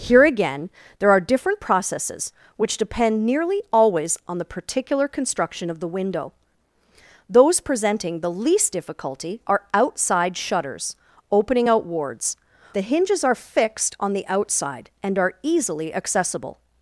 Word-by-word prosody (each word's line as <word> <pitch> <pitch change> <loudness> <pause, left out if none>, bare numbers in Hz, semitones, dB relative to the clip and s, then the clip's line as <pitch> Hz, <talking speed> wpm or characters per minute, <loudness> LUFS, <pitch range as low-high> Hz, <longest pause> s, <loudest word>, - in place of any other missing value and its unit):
Here 245 +2 +8
again 190 - +1 0.3
there 200 +1 +5
are 195 -1 +7
different 265 - 0
processes - - -1 0.2
which 220 - 0
depend 220 0 0
nearly 330 - 0
always 185 -8 +4
on 175 0 -6
the 170 - -8
particular 270 +9 -2
construction 195 - -3
of 165 -1 -8
the 175 0 -7
window, 190 -3 -4 1.0
those 285 +9 +7
presenting 210 - -2
the 175 - -2
least 315 - +2
difficulty 160 - -8
are 200 +1 +2
outside 180 -3 +2
shutters, - - -3 0.4
opening 235 +4 +3
out 225 -1 +4
wards, 150 -9 -4 0.3
the 200 - -2
hinges 335 - +1
are 250 -3 +4
fixed 220 +1 0
on 200 0 -1
the 195 - -4
outside 185 - -1
and 195 -1 -1
are 185 0 +2
easily 265 - -1
accessible. 185 -1 -2
205 Hz, 140 wpm, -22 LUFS, 175-255 Hz, 1.0 s, Here